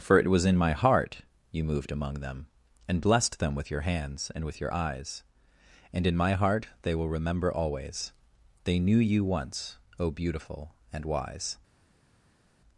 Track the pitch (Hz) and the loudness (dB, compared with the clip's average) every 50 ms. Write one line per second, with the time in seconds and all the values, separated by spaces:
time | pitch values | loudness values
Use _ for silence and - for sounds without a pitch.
0 | - - 98 92 95 92 95 90 85 95 92 90 87 80 76 - 117 131 127 85 | 6 8 6 6 8 6 4 6 6 6 4 4 4 4 2 4 4 6 6 6
1 | 65 - - - - _ _ _ _ _ - 82 78 78 76 71 69 - 76 73 | 2 0 -8 -18 -18 _ _ _ _ _ -4 -4 -2 0 -2 -2 -2 -4 -6 -6
2 | 73 69 71 71 67 65 65 67 - _ _ _ _ _ _ _ - - 92 87 | -4 -6 -6 -6 -8 -8 -10 -10 -14 _ _ _ _ _ _ _ -6 -4 -2 0
3 | - 101 110 120 120 - - - 87 76 71 71 71 - 73 73 71 90 90 82 | 4 4 4 4 2 0 -2 -2 -2 -2 -2 -4 -4 -4 -4 -2 -2 -2 -2 -2
4 | 73 69 69 - - - - 82 80 76 71 - 73 67 - 87 85 78 67 65 | -4 -6 -8 -10 -12 -10 -8 -6 -6 -6 -6 -6 -6 -4 -2 -2 -4 -4 -4 -6
5 | 69 - - - _ _ _ _ _ _ _ _ _ - - - _ - - 90 | -10 -12 -14 -14 _ _ _ _ _ _ _ _ _ -20 -20 -20 _ -6 -4 0
6 | 87 92 85 85 87 95 98 92 104 95 101 110 - - - _ - 90 82 82 | 0 2 2 4 2 2 2 2 2 2 2 0 -2 -8 -20 _ -4 -2 -2 0
7 | 82 80 80 80 80 82 87 87 85 87 - 80 82 76 71 67 69 71 - - | -2 -2 -2 -2 -2 -2 -2 0 0 0 0 0 -2 -2 -4 -6 -8 -10 -8 -10
8 | - - _ _ _ _ _ _ _ - _ _ _ 92 90 90 90 95 110 117 | -10 -10 _ _ _ _ _ _ _ -20 _ _ _ -2 0 2 2 4 4 4
9 | 120 107 104 104 101 95 92 76 67 - - - - - - - _ _ - - | 4 4 2 2 2 0 0 -2 -4 -6 -10 -10 -10 -12 -14 -18 _ _ -6 -4
10 | 87 82 73 85 87 85 76 78 - - 71 71 76 76 - _ _ _ - 78 | -2 -2 -2 -2 -4 -2 -4 -4 -8 -10 -12 -12 -12 -16 -18 _ _ _ -10 -8
11 | 76 78 76 71 65 - - 80 - - - - _ _ _ _ _ _ _ _ | -4 -4 -4 -4 -4 -6 -10 -10 -10 -10 -10 -12 _ _ _ _ _ _ _ _
12 | _ _ _ _ _ _ _ _ _ _ _ _ _ _ _ | _ _ _ _ _ _ _ _ _ _ _ _ _ _ _